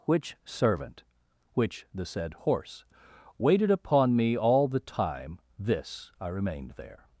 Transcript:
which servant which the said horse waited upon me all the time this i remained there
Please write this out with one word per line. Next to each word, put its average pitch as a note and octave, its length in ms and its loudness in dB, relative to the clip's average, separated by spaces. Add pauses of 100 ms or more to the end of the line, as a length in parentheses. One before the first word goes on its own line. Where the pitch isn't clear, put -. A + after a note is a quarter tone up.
which D#3 300 -2 (100)
servant E2 580 -2 (500)
which - 400 -2
the F#2 120 -6
said E2 280 -6
horse - 520 -4 (520)
waited G3 340 4
upon C3+ 440 4
me A#2 220 2
all B2+ 300 4
the C3 120 -2
time D#2+ 600 -6 (180)
this G2 640 -4
i F#2 80 -8
remained F2 440 -4
there - 360 -16 (120)